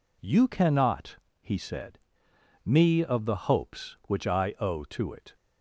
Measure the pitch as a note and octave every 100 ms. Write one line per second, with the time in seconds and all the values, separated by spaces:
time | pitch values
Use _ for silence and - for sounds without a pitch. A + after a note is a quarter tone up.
0 | _ _ F#2+ F3 B3+ - F3 C#3+ B2+ F#2
1 | - - _ _ - G2 - C#2 - -
2 | _ _ _ _ _ _ - C#3+ E3+ E3
3 | E3 B2 A2 G2+ - A#2 - - - -
4 | _ G2 G#2 F#2 F#2+ - G2+ D#2+ C#2+ -
5 | F#2 A1 - _ _ _